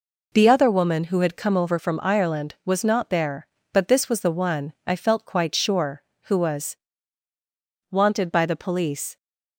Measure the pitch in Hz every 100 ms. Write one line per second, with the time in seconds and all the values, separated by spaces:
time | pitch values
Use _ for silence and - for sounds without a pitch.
0 | _ _ _ 214 214 262 262 190 175 160
1 | 165 185 175 - 208 185 175 170 - 160
2 | 185 208 170 156 147 - - 185 220 233
3 | - 175 151 139 - _ _ 196 185 262
4 | - 233 175 165 180 151 143 - - 185
5 | - 220 - 185 165 - - 196 147 143
6 | _ _ - 190 165 147 - - _ _
7 | _ _ _ _ _ _ _ _ _ 185
8 | 208 208 180 170 165 165 - 180 160 143
9 | - - _ _ _